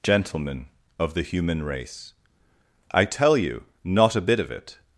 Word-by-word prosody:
Gentlemen 80 -10 0 0.3
of 80 -1 -2
the 85 - -1
human 85 -2 -3
race, 70 -5 -9 0.8
I 90 - +6
tell 145 +10 +4
you, 125 - -3 0.2
not 110 +6 +4
a 110 - +1
bit 115 +5 +2
of - - -3
it! - - -13
90 Hz, 155 wpm, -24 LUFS, 80-110 Hz, 0.8 s, I